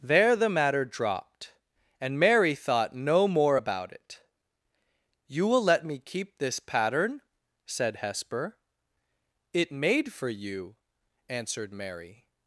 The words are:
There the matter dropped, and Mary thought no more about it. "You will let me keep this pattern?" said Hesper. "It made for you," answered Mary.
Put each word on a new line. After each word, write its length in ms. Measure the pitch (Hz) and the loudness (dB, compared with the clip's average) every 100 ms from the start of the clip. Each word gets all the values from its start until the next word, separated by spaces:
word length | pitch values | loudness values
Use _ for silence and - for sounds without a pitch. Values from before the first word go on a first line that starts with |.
There 340 | 123 160 220 | 4 4 6
the 140 | 226 220 | 4 2
matter 340 | 170 143 139 | 2 2 0
dropped, 680 | 127 - 110 92 _ _ - _ _ _ _ _ | -4 -2 -2 -2 _ _ -20 _ _ _ _ _
and 200 | 131 139 | -6 4
Mary 360 | 190 233 175 | 6 6 4
thought 400 | 143 - 120 110 | 0 0 0 0
no 320 | 127 139 170 202 | -2 2 4 4
more 300 | 170 147 | 4 4
about 380 | 139 110 95 90 | 2 0 -6 -8
it. 300 | - _ - _ _ _ _ _ _ _ _ _ _ _ | -16 _ -20 _ _ _ _ _ _ _ _ _ _ _
"You 220 | 139 202 | -2 2
will 140 | 254 | 4
let 220 | 196 170 | 4 2
me 140 | 160 139 | 0 -10
keep 400 | - 185 196 _ | -6 -8 -8 _
this 220 | 135 - | -4 -4
pattern?" 600 | - 123 110 135 214 285 _ _ _ _ - | -2 0 2 0 -2 -4 _ _ _ _ -14
said 300 | - 117 104 | -4 -4 -2
Hesper. 640 | 107 98 - 117 180 _ _ _ _ _ _ _ _ _ _ | -8 -8 -8 -8 -8 _ _ _ _ _ _ _ _ _ _
"It 200 | 175 170 | -2 -2
made 400 | 139 156 277 285 | -2 0 0 -2
for 160 | - 131 | -6 -6
you," 480 | 104 101 98 92 110 _ _ _ _ _ | -6 -8 -8 -10 _ _ _ _ _ _
answered 440 | 123 113 - 104 | -10 -8 -8 -8
Mary. 560 | 101 98 87 85 110 _ _ | -10 -10 -10 -14 -20 _ _